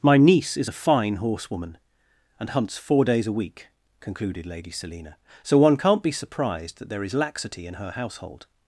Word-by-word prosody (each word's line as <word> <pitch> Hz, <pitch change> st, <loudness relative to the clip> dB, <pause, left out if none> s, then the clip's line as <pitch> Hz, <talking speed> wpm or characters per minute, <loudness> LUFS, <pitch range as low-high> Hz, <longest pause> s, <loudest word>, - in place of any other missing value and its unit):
"My 145 Hz, -1 st, +8 dB
niece 160 Hz, +3 st, +6 dB
is 135 Hz, -, -2 dB
a 110 Hz, -, -6 dB
fine 115 Hz, -11 st, +2 dB
horsewoman, 100 Hz, -7 st, -6 dB, 0.6 s
and -, -, -8 dB
hunts -, -, -2 dB
four 140 Hz, -2 st, +3 dB
days 115 Hz, -2 st, +1 dB
a 110 Hz, -, -2 dB
week," 105 Hz, -6 st, -7 dB, 0.3 s
concluded 90 Hz, -4 st, -8 dB
Lady 85 Hz, 0 st, -12 dB
Selina," 80 Hz, -2 st, -11 dB, 0.3 s
so 145 Hz, -, +3 dB
one 145 Hz, 0 st, +8 dB
can't 205 Hz, +7 st, +3 dB
be 160 Hz, -, +1 dB
surprised 100 Hz, -, -6 dB
that -, -, -14 dB
there 100 Hz, -2 st, -6 dB
is 100 Hz, -, -7 dB
laxity 140 Hz, -11 st, -4 dB
in 90 Hz, -, -12 dB
her 95 Hz, -1 st, -10 dB
household. 120 Hz, -4 st, -10 dB
110 Hz, 185 wpm, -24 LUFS, 90-140 Hz, 0.6 s, My